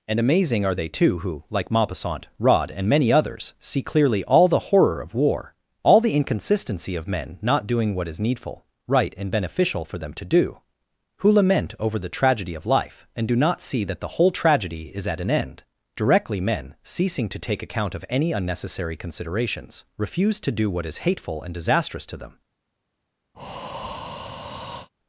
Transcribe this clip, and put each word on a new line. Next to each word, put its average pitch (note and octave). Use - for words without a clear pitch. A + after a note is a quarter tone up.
And A2
amazing B2+
are F#2+
they E2+
too, A2
who, E2
like G2+
Maupassant, F#2
Rod, G2+
and F#2+
many B2+
others, -
see -
clearly B2+
all E3
the D#3+
horror G#2+
of E2+
war, A#2
all F#3+
the G#3+
inconsistency B2
of E2
men E2
not A2+
doing A2
what F2+
is D#2+
needful, -
right, A#2+
and F#2+
beneficial F#2+
for -
them D2+
to -
do; C#3
who G#3
lament F#3+
over A2
the F2+
tragedy G#2
of D#2+
life, -
and A2+
do A#2+
not D3
see A#2
that F#2
the E2+
whole F3+
tragedy F#2
is F#2+
at E2+
an F2+
end D#2
directly A#2
men, D#2
ceasing E3+
to -
take G2+
account G#2
of E2+
any D3
unnecessary F2
considerations, -
refuse G3
to -
do G#2+
what F2
is -
hateful F2+
and F2
disastrous A2
to -
them. -